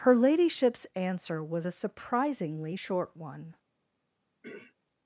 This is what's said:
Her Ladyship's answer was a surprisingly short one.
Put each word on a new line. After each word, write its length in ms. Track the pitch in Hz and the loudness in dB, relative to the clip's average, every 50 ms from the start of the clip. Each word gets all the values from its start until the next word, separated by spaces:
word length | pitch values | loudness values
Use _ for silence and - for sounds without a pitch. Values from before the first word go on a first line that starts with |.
Her 140 | - 254 247 | 8 6 6
Ladyship's 720 | 233 240 269 311 330 349 320 - - 269 240 240 - - - _ | 8 6 4 6 4 4 2 2 2 2 2 2 0 -18 -10 _
answer 480 | 190 185 185 185 175 - - 165 156 156 | -4 -2 -2 -4 -4 -6 -6 -6 -6 -4
was 240 | 156 160 170 160 | -4 -4 -4 -4
a 80 | 180 175 | -4 -6
surprisingly 1040 | - - 196 _ - - - 247 240 277 294 269 - 180 151 156 156 156 156 180 | -6 -8 -8 _ -10 -8 -2 -2 0 0 -2 -2 -4 -4 -4 -4 -6 -6 -6 -8
short 420 | 185 - - 190 180 165 - _ | -8 -6 -2 -2 -2 -2 -4 _
one. 380 | 160 160 147 139 151 151 160 165 _ _ _ _ _ _ _ _ _ _ _ _ _ _ _ _ _ _ - - - - - _ _ _ _ _ _ _ | -16 -14 -14 -14 -14 -16 -18 -20 _ _ _ _ _ _ _ _ _ _ _ _ _ _ _ _ _ _ -18 -18 -18 -20 -20 _ _ _ _ _ _ _